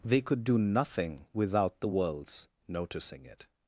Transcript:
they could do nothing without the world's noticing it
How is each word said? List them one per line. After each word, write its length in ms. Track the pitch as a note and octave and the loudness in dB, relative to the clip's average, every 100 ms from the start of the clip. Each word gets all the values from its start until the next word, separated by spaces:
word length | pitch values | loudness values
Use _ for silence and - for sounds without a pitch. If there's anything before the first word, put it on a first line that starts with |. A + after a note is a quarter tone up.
they 180 | A2+ C3 | 2 0
could 220 | C3 B2+ | 2 0
do 140 | A#2 A#2 | 4 4
nothing 680 | G#2 G#2+ D3 - E2+ C#2+ D2 | 4 2 0 -2 -4 -6 -8
without 480 | G#2+ G2+ G#2 F#2 _ | -2 2 2 2 _
the 80 | G#2+ | -2
world's 580 | F#2+ F2 D2 D2 - - _ - | 0 0 -2 -8 -12 -14 _ -8
noticing 560 | F2 F2 D#2+ - C2+ | -6 -4 -6 -8 -10
it 220 | B1+ G#1 - _ | -20 -20 -20 _